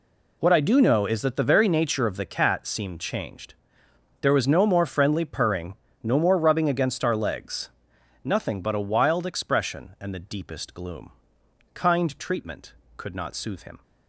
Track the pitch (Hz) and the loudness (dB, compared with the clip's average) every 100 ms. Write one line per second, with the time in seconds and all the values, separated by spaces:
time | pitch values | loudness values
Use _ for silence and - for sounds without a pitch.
0 | _ _ _ _ 170 170 143 262 196 113 | _ _ _ _ 4 4 4 6 6 4
1 | 101 107 135 127 123 175 220 156 160 - | 2 0 0 0 4 4 4 2 0 0
2 | 113 95 98 - 139 95 - - 98 85 | 0 -2 -6 0 0 0 -4 -6 -6 -8
3 | - 113 73 - - - _ _ _ _ | -6 -6 -8 -12 -20 -20 _ _ _ _
4 | _ _ 139 143 123 160 208 175 160 - | _ _ 2 2 4 2 4 2 0 2
5 | 143 151 160 - 113 92 85 101 _ _ | 2 2 -4 -2 0 0 -4 -12 _ _
6 | 113 135 170 190 160 156 156 127 131 - | 0 2 4 4 4 2 0 0 -2 0
7 | 123 110 104 64 - - - _ _ _ | 0 0 -2 -4 -8 -12 -12 _ _ _
8 | _ _ 127 208 - 101 101 104 101 110 | _ _ -4 -2 -2 -4 -2 -4 0 2
9 | 139 170 175 - - 127 - 73 73 - | 2 0 -4 -8 -2 -2 -2 -10 -16 -12
10 | 101 92 90 104 82 78 - - 90 76 | -10 -10 -8 -10 -10 -12 -12 -10 -10 -10
11 | 53 _ _ _ _ _ _ - 180 175 | -14 _ _ _ _ _ _ -2 0 2
12 | 170 139 - 185 85 71 - - _ - | 0 -4 -6 -6 -6 -16 -18 -20 _ -14
13 | 101 92 82 - 113 95 - - _ _ | -10 -8 -8 -8 -8 -10 -12 -20 _ _